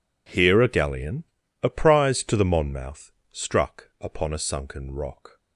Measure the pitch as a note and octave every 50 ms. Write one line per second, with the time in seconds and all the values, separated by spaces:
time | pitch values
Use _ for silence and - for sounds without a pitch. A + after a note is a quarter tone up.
0 | _ _ _ _ _ - - - F2+ F2+ F#2+ A2 B2 A#2+ - E2+ D2 D2 C2+ B1+
1 | C2 D2+ G#2+ D3+ - _ _ _ _ _ _ _ - D3+ _ - - D#3+ D3+ D3
2 | C#3+ C3+ C3 - - - A#2+ G#2 G2 F#2 E2+ D#2+ D2+ C#2+ C#2 C2+ B1+ C2+ D2 -
3 | - _ _ _ _ _ _ - - - - G2 C#2+ - _ - - _ _ _
4 | - - _ - E2 D2+ D2+ D#2 - - - C#2+ C2+ C#2 - C#2+ C2+ C2+ C2+ C#2+
5 | D2 C2 - _ _ - _ _ _ _ _